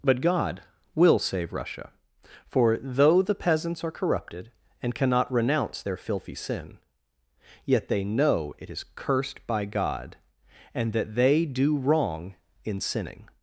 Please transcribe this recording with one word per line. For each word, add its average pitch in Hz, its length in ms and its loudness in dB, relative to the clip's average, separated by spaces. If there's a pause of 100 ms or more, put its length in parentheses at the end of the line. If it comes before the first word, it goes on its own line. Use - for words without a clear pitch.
But 131 180 4
God 143 420 0 (320)
will 156 240 6
save 87 340 -4
Russia, - 380 -8 (540)
for 117 320 4
though 143 440 4
the 190 140 0
peasants 165 480 -2
are 165 80 -4
corrupted 107 600 -4 (300)
and 120 140 -2
cannot 127 360 2
renounce 123 520 0
their 95 160 -4
filthy 95 380 -6
sin, 80 440 -8 (880)
yet 123 240 2
they 101 160 0
know 104 540 0
it 85 120 -14
is 85 140 -10
cursed - 600 -4
by 107 200 -2
God 85 520 -4 (560)
and 117 200 -2
that 107 220 -2
they 139 300 4
do 143 320 0
wrong 110 580 0 (280)
in 98 160 -4
sinning. 90 500 -6 (140)